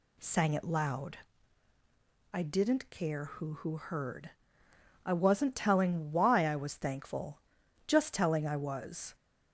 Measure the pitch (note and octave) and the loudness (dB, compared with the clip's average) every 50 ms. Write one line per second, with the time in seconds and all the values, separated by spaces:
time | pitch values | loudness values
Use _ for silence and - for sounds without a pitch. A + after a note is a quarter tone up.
0 | _ _ _ _ - - - F#3+ D#3+ D#3 D3+ - - E3 E3 D#3 D3+ C#3+ B2+ C3+ | _ _ _ _ -10 -2 0 2 2 2 2 0 -2 -2 0 0 0 0 -2 -4
1 | C#3+ - - - - _ _ _ _ _ _ _ _ _ _ _ _ _ _ _ | -6 -10 -12 -16 -20 _ _ _ _ _ _ _ _ _ _ _ _ _ _ _
2 | _ _ _ _ _ _ - F#3 F3 D3 D3+ F#3+ G3+ A3 C4 C4 - _ - - | _ _ _ _ _ _ -4 -4 -4 0 2 2 4 4 2 0 -2 _ -8 -6
3 | F3+ D#3 D3+ C#3+ D3 C#3+ - - E3 D#3 D#3 - - D#3+ D#3+ D#3 - - F3 D3+ | -4 -4 -2 -4 -6 -8 -8 -8 -6 -6 -6 -4 -4 -6 -6 -6 -6 -6 -4 -4
4 | C#3 B2 B2 - C#3+ E3 - _ _ _ _ _ _ _ - - _ - _ _ | -4 -4 -6 -10 -14 -16 -18 _ _ _ _ _ _ _ -20 -20 _ -20 _ _
5 | _ - F3+ E3+ F3+ F#3+ G3+ - D4 C4+ C4 - - G#3 G3 F#3 F#3+ F3+ F3 E3 | _ -2 0 4 6 4 6 6 2 -2 -2 0 2 4 4 4 4 2 0 -2
6 | D#3 D3 D3+ E3 F#3+ A#3 B3 G3 D#3+ D3+ D3+ C#3+ C#3 C#3+ - - - C#3 C3+ C#3 | -4 -2 2 4 6 6 6 6 4 2 0 -2 -4 -6 -8 -4 -4 -4 -4 -6
7 | - - - C3+ C#3+ D3 D3 _ _ _ _ _ _ _ _ _ _ - D4+ D#4 | -8 -8 -6 -6 -6 -8 -12 _ _ _ _ _ _ _ _ _ _ 4 4 4
8 | D4 - - - F#3+ D#3+ D#3+ D#3 D3+ D3 D3 C#3+ C#3+ C#3+ C3+ C3 - - E3+ - | 4 4 0 2 2 2 2 0 0 -2 -2 -2 -4 -4 -6 -6 -8 -10 -12 -12
9 | - - - _ _ _ _ _ _ _ | -14 -14 -16 _ _ _ _ _ _ _